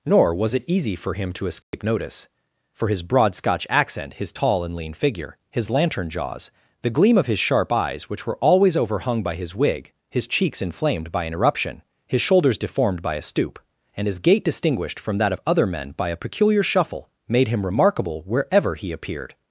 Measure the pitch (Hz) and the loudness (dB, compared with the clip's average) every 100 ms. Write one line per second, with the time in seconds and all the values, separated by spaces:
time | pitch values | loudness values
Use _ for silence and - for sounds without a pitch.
0 | 143 190 92 85 110 127 143 185 127 90 | 4 4 4 2 0 -2 0 -2 -2 -4
1 | 95 87 92 87 95 - _ - 101 110 | -6 -4 -6 -4 -4 -4 _ -6 -2 -2
2 | 76 - - _ _ _ _ _ 107 98 | -4 -8 -10 _ _ _ _ _ -2 -2
3 | 85 131 107 - - 87 - 139 - - | 2 4 4 2 -2 -2 0 0 0 -6
4 | 71 - 101 - 135 98 87 85 80 78 | -10 -6 -8 -2 0 0 -2 -6 -8 -2
5 | 147 92 71 - _ 127 107 131 170 - | -2 -2 -10 -14 _ -4 0 0 0 -2
6 | 85 85 67 57 - _ _ _ 120 113 | -4 -4 -6 -6 -10 _ _ _ -2 4
7 | 208 226 131 101 - 123 92 117 78 69 | 4 4 2 0 2 2 2 0 -2 -6
8 | - 104 - - 135 185 196 151 110 104 | -8 -8 -6 0 4 6 4 2 0 0
9 | 127 117 87 85 87 95 135 76 - _ | 0 -2 -2 -4 -6 0 0 0 -8 _
10 | _ 127 - - 175 - 90 - 151 82 | _ -4 -2 0 0 -2 -6 -2 -2 -2
11 | 82 92 82 82 123 - 82 - _ _ | -4 -4 -4 2 0 2 -6 -8 _ _
12 | _ 123 - 185 147 110 98 - 117 90 | _ -2 4 4 4 0 -2 0 0 0
13 | 82 76 - - 90 - _ _ _ - | -4 -2 -2 -2 -4 -6 _ _ _ -4
14 | 104 90 160 208 175 - 165 110 78 - | -4 0 2 2 2 0 0 0 -4 -6
15 | - 101 104 92 - 175 104 80 69 - | -4 0 0 0 0 0 0 -2 -8 -6
16 | 90 85 - - 214 208 190 190 165 71 | -6 -4 -8 0 2 2 2 0 -2 -6
17 | - _ - 120 117 113 95 107 190 - | -12 _ 0 2 2 0 0 2 2 2
18 | 90 80 87 123 - 196 117 78 95 80 | -4 -6 -4 -4 2 2 2 -4 -6 -8
19 | - 76 64 - _ | -8 -8 -10 -18 _